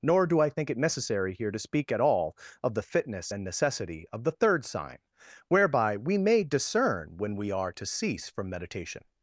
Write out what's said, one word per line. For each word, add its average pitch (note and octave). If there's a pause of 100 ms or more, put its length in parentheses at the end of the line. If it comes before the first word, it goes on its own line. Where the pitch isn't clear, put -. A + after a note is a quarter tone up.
Nor F3
do D#3+
I D3+
think D3+
it B2
necessary G#2+
here G#2+
to G#2+
speak D3
at A2
all F#2+ (280)
of A#2+
the G#2
fitness G#2
and G2+
necessity F2+
of A2+
the D#3+
third F#3
sign, C#2+ (500)
whereby C#3
we D#3
may G#3
discern C3
when G#2
we G2+
are F#2+
to -
cease -
from G2
meditation. F2+ (200)